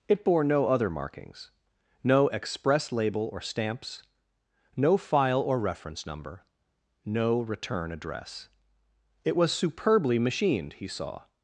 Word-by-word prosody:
It 210 -1 +2
bore 170 -6 +5
no 145 -1 +3
other 125 -5 +2
markings 70 -4 -10 0.5
no 135 +3 +6
express 140 +1 -1
label 110 -2 -1
or - - -9
stamps, 115 +2 -5 0.7
no 155 +9 +5
file 135 -8 +2
or 130 -1 0
reference 85 -6 -6
number, 75 -1 -12 0.6
no 115 +2 0
return 90 -6 -5
address. 80 -2 -10 0.7
It - - -1
was 170 -2 +4
superbly 170 - +2
machined, 125 +1 0
he - - -11
saw. - - -8
125 Hz, 125 wpm, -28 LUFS, 105-145 Hz, 0.7 s, no